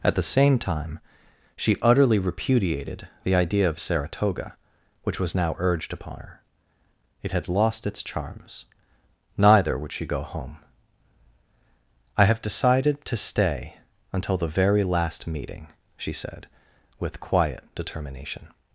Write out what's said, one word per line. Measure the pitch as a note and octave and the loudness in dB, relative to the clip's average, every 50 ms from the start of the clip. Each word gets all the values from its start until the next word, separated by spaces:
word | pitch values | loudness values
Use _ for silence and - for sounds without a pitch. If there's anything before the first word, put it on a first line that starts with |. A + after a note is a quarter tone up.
| - | 0
At | G#2+ - | 0 0
the | F#2+ F2 | 2 0
same | - - C3 C#3 C#3+ C#3 | 2 4 4 4 4 4
time | A#2 - G2 E2 D2+ D2+ E2 E2 - _ _ _ _ _ _ _ _ _ _ _ | 2 0 -2 -4 -4 -4 -6 -10 -12 _ _ _ _ _ _ _ _ _ _ _
she | - - A2 G#2 - | -4 0 0 0 2
utterly | - A#2 A#2+ C3+ C#3+ B2 A2+ | 4 4 6 6 6 4 4
repudiated | G2+ F#2 F#2 - - - - C3 A#2+ G2+ F2 D2+ C#2+ C#2+ - - - - - _ _ _ | 2 2 -2 -4 -4 0 2 2 2 2 0 -2 -2 -4 -8 -8 -10 -12 -18 _ _ _
the | F#2+ F#2 | 2 2
idea | F2+ F2+ E2+ G2+ G2+ G2 E2+ | 2 2 2 2 2 2 2
of | D#2 - | 0 0
Saratoga, | - - F2 D2+ C#2+ D2+ - - G#2+ G#2 F#2 - - - - _ _ _ _ _ _ _ _ _ _ | 0 0 0 -2 -2 -4 -4 -2 -2 -2 -2 -4 -8 -10 -14 _ _ _ _ _ _ _ _ _ _
which | G#2 - - | -6 -2 -2
was | F#2+ E2 - | -2 -2 0
now | F#2+ F2 E2 D2+ - | 0 0 0 -2 0
urged | F2+ F#2 F2 E2 - - - | 0 0 0 0 -4 -8 -10
upon | - - E2 D2+ - | -10 -10 -12 -12 -12
her; | - - - _ _ _ _ _ _ _ _ _ _ _ _ _ _ _ _ _ | -14 -16 -18 _ _ _ _ _ _ _ _ _ _ _ _ _ _ _ _ _
it | - F#2+ | -8 -4
had | F2+ F2+ E2 - | -4 -2 -2 0
lost | F2 G2 A2 A2+ - - - | 2 2 2 2 0 -2 -6
its | G2+ - - | -4 -4 -4
charms; | - - - - D2 C2+ - A2+ - - - - - _ _ _ _ _ _ _ _ _ _ _ _ _ _ | -8 -6 -6 -8 -8 -8 -12 -14 -14 -14 -16 -16 -16 _ _ _ _ _ _ _ _ _ _ _ _ _ _
neither | - G2+ G2+ G#2+ G#2 F2+ D#2+ C2+ | 4 6 8 8 6 4 0 -2
would | C2+ D2+ D2 | -2 -4 -8
she | - - E2+ | -6 -8 -4
go | - D#2 C#2 | -4 -4 -4
home. | C#2+ - - D#2+ C2 C2 D2 - _ _ _ _ _ _ _ _ _ _ _ _ _ _ _ _ _ _ _ _ _ _ _ _ _ _ _ _ _ _ _ | -4 -6 -8 -8 -8 -8 -12 -16 _ _ _ _ _ _ _ _ _ _ _ _ _ _ _ _ _ _ _ _ _ _ _ _ _ _ _ _ _ _ _
"I | - | 4
have | G#2 G2 A2+ - | 6 6 4 0
decided | - G#2+ - - - B2+ B2+ C3+ C3 D3 C#3+ - _ | 0 0 0 4 4 4 4 4 2 0 -2 -2 _
to | - B2 | -2 0
stay | G2+ - - - - G2 E2+ D2 B1+ B1+ D#2 - - _ _ _ _ _ _ | 2 2 2 4 4 2 2 2 -2 -8 -12 -16 -20 _ _ _ _ _ _
until | - F#2+ - - F#2+ | -4 -4 0 0 -2
the | F2 E2+ | 0 -2
very | D#2+ D#2 G2 F#2 G2 G#2 G#2 G2 | -2 0 2 2 4 4 2 2
last | F#2 F2+ F2 E2+ E2 - - - | 2 0 0 0 -2 -4 -6 -6
meeting," | - D#2+ D2+ - - - F2 D#2+ D#2+ - _ _ _ _ | -6 -6 -6 -6 -8 -12 -14 -16 -18 -20 _ _ _ _
she | _ - - D#2 | _ -8 -4 -4
said, | - - - - - - - _ _ _ _ _ _ _ _ _ _ | -4 -6 -6 -10 -12 -18 -20 _ _ _ _ _ _ _ _ _ _
with | F#2 D#2 - - | -6 -6 -6 -8
quiet | - - - F#2 E2 D2+ C2 - _ _ _ | -6 0 2 2 2 0 -2 -8 _ _ _
determination. | - E2+ - - D#2+ D2+ C#2 C2 C2 C#2+ - - - - - _ _ _ _ | -8 -8 -6 -8 -8 -8 -8 -10 -10 -12 -12 -12 -14 -14 -20 _ _ _ _